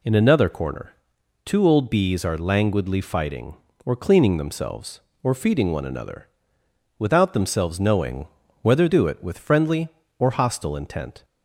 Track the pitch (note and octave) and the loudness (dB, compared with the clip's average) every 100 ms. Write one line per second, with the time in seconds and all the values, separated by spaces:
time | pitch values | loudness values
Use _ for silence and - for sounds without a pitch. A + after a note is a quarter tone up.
0 | - G#2+ A2+ D3+ F#2 - D#2+ - - _ | 2 4 6 4 2 -2 -8 -8 -16 _
1 | _ _ _ _ - G3+ F#3 D3+ B2 A2 | _ _ _ _ -4 2 4 2 2 -2
2 | F#2 F2+ F2+ D#2+ F2 G2+ G#2 G2+ F#2 F#2+ | 0 -2 -4 -4 0 0 0 -2 -2 -6
3 | - F2+ D2+ C2 B1+ - _ _ - B2 | -4 -4 -4 -8 -14 -18 _ _ -6 -4
4 | - G3 A2+ E2+ D2 - B1 A1+ - - | 4 4 6 2 -4 -6 -8 -8 -14 -20
5 | _ _ B2+ C3 A3 F#3 F#2 D#2 C2+ B1 | _ _ -4 -2 -2 0 0 -2 -6 -8
6 | G1+ G1+ _ _ _ _ _ _ _ _ | -10 -14 _ _ _ _ _ _ _ _
7 | G#2+ D#3+ F#3 A2+ F#2+ - E2+ F2 G2+ G2+ | 0 2 2 0 -2 -2 -2 0 0 2
8 | C2 B1+ D2 _ _ _ A2 C3+ E3+ E3+ | -2 -8 -12 _ _ _ 2 2 4 4
9 | E2+ - F2+ - - D3+ D#3 D#3+ D#3+ _ | 2 -2 -10 -12 0 0 2 -2 -6 _
10 | _ _ B2+ B2 B2 - D2+ D2 C#2+ - | _ _ -2 0 -2 -4 -8 -8 -8 -10
11 | A#1+ - _ _ | -12 -16 _ _